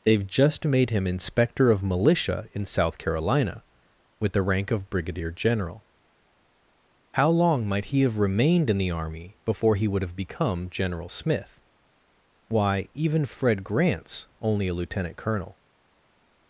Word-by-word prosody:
They've 110 Hz, -2 st, +4 dB
just 140 Hz, +11 st, +3 dB
made 130 Hz, -4 st, +4 dB
him 105 Hz, -4 st, 0 dB
inspector 95 Hz, +8 st, +2 dB
of 105 Hz, -4 st, +3 dB
militia 110 Hz, -, +2 dB
in 100 Hz, 0 st, -4 dB
South -, -, 0 dB
Carolina, 85 Hz, -, -1 dB, 0.6 s
with 105 Hz, -2 st, -1 dB
the 100 Hz, -, +3 dB
rank 95 Hz, +1 st, 0 dB
of 100 Hz, -4 st, -2 dB
brigadier 90 Hz, -2 st, -4 dB
general. 105 Hz, +1 st, -2 dB, 1.3 s
How 145 Hz, +3 st, +4 dB
long 165 Hz, -9 st, +3 dB
might 100 Hz, 0 st, -1 dB
he 135 Hz, +7 st, +1 dB
have 125 Hz, -5 st, +2 dB
remained 120 Hz, -, +3 dB
in 105 Hz, -, +3 dB
the 95 Hz, -2 st, 0 dB
army 80 Hz, +4 st, -8 dB
before 110 Hz, 0 st, +2 dB
he 110 Hz, +2 st, 0 dB
would 100 Hz, -1 st, -1 dB
have 90 Hz, -2 st, -6 dB
become 90 Hz, -1 st, -3 dB
'General 90 Hz, -1 st, -4 dB
Smith?' -, -, -3 dB, 0.9 s
Why, 100 Hz, -3 st, +1 dB
even 155 Hz, 0 st, 0 dB
Fred 115 Hz, -7 st, 0 dB
Grant's -, -, -1 dB
only 105 Hz, -3 st, 0 dB
a 90 Hz, -, -2 dB
lieutenant 85 Hz, 0 st, -5 dB
colonel. 110 Hz, -5 st, -5 dB
100 Hz, 145 wpm, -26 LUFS, 90-120 Hz, 1.3 s, They've